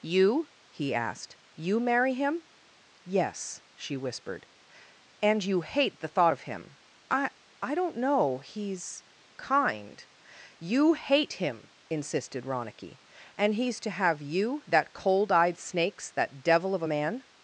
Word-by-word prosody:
"You?" 200 Hz, -, +3 dB, 0.2 s
he 145 Hz, -4 st, -4 dB
asked. 120 Hz, -1 st, -4 dB, 0.2 s
"You 185 Hz, +8 st, 0 dB
marry 245 Hz, +2 st, +3 dB
him?" 280 Hz, +6 st, -1 dB, 0.6 s
"Yes," -, -, -2 dB
she 145 Hz, -, -7 dB
whispered. 130 Hz, -2 st, -8 dB, 0.7 s
"And 210 Hz, 0 st, +4 dB
you 190 Hz, -2 st, +1 dB
hate 275 Hz, -, 0 dB
the 160 Hz, -, -6 dB
thought 170 Hz, +1 st, +5 dB
of -, -, -4 dB
him!" -, -, -11 dB, 0.3 s
"I -, -, +2 dB, 0.3 s
I 295 Hz, -, -2 dB
don't 355 Hz, -4 st, -1 dB
know. 245 Hz, -, +2 dB
He's 195 Hz, +5 st, -8 dB, 0.3 s
kind" 255 Hz, -, 0 dB, 0.5 s
"You 265 Hz, -, +4 dB
hate 290 Hz, -1 st, +2 dB
him," -, -, -5 dB, 0.2 s
insisted 145 Hz, -4 st, -4 dB
Ronicky. 125 Hz, -5 st, -7 dB, 0.4 s
"And 205 Hz, +1 st, +3 dB
he's 245 Hz, -1 st, -1 dB
to 220 Hz, -, -4 dB
have 175 Hz, -5 st, +1 dB
you, 205 Hz, -, -2 dB
that -, -, +3 dB
cold 195 Hz, +1 st, +2 dB
eyed 170 Hz, 0 st, +5 dB
snakes, 175 Hz, +2 st, -2 dB
that 135 Hz, -1 st, -2 dB
devil 170 Hz, +4 st, +4 dB
of 170 Hz, -, -3 dB
a -, -, -1 dB
man?" 160 Hz, -, -2 dB
190 Hz, 140 wpm, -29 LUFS, 160-245 Hz, 0.7 s, thought